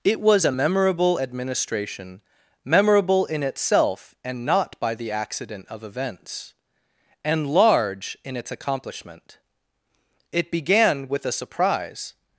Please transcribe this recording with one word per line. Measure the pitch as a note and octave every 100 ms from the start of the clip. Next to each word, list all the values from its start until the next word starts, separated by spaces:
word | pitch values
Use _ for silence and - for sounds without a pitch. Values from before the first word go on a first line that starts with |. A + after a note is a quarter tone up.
It | G3 A3
was | G#3+ G#3
a | D3
memorable | C3 D3+ F#3+ F#3+ E3+ F3+ F3
administration, | C3 B2 B2+ B2+ - G#2+ G#2 - F#2 F#2 _ _ _ _
memorable | C3 E3 G#3 G#3 F3+ F#3+ E3+
in | D3+
itself | C#3 - - G3+ A#2 F#2+ - _
and | B2+ B2+
not | A#2+ F#3 E3 -
by | A#2
the | A2+ A#2
accident | G#2+ G#2+ - A2 G2+ -
of | A2+
events, | G#2+ A2+ C3 F#2 - - - _ _ _ _ _ _ _
and | D#3 D#3+ C#3+
large | D#3+ A3 D3 G#2 G2 - -
in | C#3 B2+
its | -
accomplishment | A#2+ - C3+ A2 - F2+ E2 - - _ _ _ _ _ _ _ _ _
It | E3 E3
began | E3 C#3+ G#3 G#3+ C#3 C3
with | C#3
a | C3
surprise. | - - - F#3+ B2+ F2 G2+ - _ _